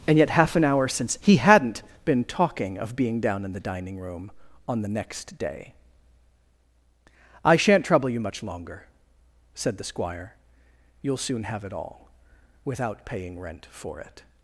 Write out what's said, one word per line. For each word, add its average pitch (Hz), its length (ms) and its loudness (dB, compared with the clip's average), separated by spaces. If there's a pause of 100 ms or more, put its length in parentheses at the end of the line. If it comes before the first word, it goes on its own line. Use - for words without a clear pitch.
And 156 100 6
yet 151 140 6
half 160 240 4
an 165 80 4
hour 139 240 2
since - 340 -4
he 202 160 8
hadn't 135 460 4 (220)
been 127 180 2
talking 107 540 -2
of 107 180 -8
being 117 260 -2
down 101 240 -2
in 95 80 -8
the 95 60 -8
dining 92 400 -8
room 90 320 -12 (360)
on 117 140 -4
the 104 60 -4
next 104 500 -8
day. - 360 -8 (1700)
"I 160 120 8
shan't 196 300 4
trouble 135 240 4
you 120 100 -2
much 101 240 -6
longer," 87 440 -12 (680)
said 110 240 -4
the 101 60 -10
squire. 87 520 -8 (680)
"You'll 139 160 -4
soon 120 260 -4
have 104 200 -6
it 98 100 -12
all - 360 -12 (540)
without 123 420 -6
paying 90 340 -8
rent 80 300 -12
for 76 300 -12
it." - 240 -18 (200)